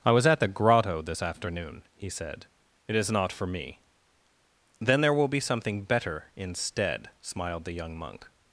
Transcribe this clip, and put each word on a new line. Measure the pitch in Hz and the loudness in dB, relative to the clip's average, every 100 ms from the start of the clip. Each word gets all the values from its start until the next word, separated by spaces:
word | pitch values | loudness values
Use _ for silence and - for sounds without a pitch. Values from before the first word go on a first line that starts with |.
"I | - | 6
was | 120 | 6
at | 139 156 | 6 4
the | 101 | 2
grotto | 95 110 117 104 82 | 4 6 6 4 -4
this | 78 82 | -6 -4
afternoon," | 87 85 - 87 80 - _ | -6 -6 -6 -6 -8 -14 _
he | _ 98 | _ -12
said. | - 78 - - _ _ _ - | -8 -10 -10 -18 _ _ _ -2
"It | |
is | 110 101 | 0 2
not | 107 92 | 2 0
for | - 90 | -2 -6
me." | 90 65 - _ _ _ _ _ _ _ _ _ _ | -6 -8 -16 _ _ _ _ _ _ _ _ _ _
"Then | 117 135 | 2 4
there | 151 | 4
will | 147 143 | 4 2
be | 143 | 0
something | - 120 110 101 | -2 -2 -2 -4
better | 98 120 92 78 - - | 0 0 0 -8 -12 -10
instead," | 92 87 - - 95 60 - _ | -8 -6 -6 -2 -2 -2 -10 _
smiled | - - 87 85 | -12 -6 -6 -6
the | 82 | -8
young | 85 82 80 | -8 -8 -10
monk. | 76 50 - _ _ | -12 -14 -20 _ _